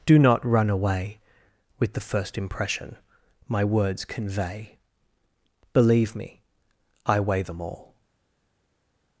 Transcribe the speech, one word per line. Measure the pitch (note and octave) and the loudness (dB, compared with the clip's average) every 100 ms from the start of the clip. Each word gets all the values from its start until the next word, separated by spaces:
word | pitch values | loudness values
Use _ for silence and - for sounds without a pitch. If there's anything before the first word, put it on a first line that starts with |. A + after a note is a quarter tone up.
Do | - D#3 | 6 6
not | C3+ A#2 | 8 4
run | B2 A2+ G#2+ | 2 0 2
away | F#2+ G2 F#2 G2 - _ _ _ _ _ _ | 0 -2 -2 -6 -14 _ _ _ _ _ _
with | A2 | -4
the | - | -4
first | - G#2 F#2 - | -6 -6 -6 -8
impression | F#2+ - G2+ - - - _ _ _ _ - | -8 -6 -6 -6 -10 -18 _ _ _ _ -6
my | A2 | -2
words | G#2 G#2+ G2 F#2+ | 0 0 0 -4
convey. | - - G#2 G2 F2+ G#2 A2+ _ _ _ _ _ _ _ _ _ _ | -10 -8 -6 -6 -6 -8 -16 _ _ _ _ _ _ _ _ _ _
Believe | C3 A#2 A#2 A2 | 2 4 4 2
me, | G#2 F#2 - _ _ _ _ _ _ | -6 -14 -20 _ _ _ _ _ _
I | - G#2 | 0 0
weigh | G2+ F#2+ | 0 -2
them | F#2 E2+ | -4 -8
all. | E2+ - - _ _ _ _ _ _ _ _ _ _ _ _ _ | -10 -12 -18 _ _ _ _ _ _ _ _ _ _ _ _ _